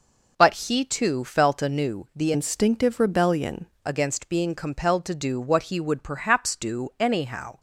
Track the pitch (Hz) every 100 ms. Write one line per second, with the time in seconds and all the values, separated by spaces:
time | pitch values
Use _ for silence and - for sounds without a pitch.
0 | _ _ _ _ 165 - - 247 262 -
1 | 214 131 123 - 143 139 143 143 143 101
2 | - 147 156 151 - - 214 226 247 233
3 | 220 175 175 165 139 - 175 _ - 143
4 | 143 139 - 170 170 160 160 139 175 180
5 | 175 160 139 127 123 160 - 180 151 147
6 | - 139 220 240 - - 113 120 127 _
7 | 240 208 131 123 127 -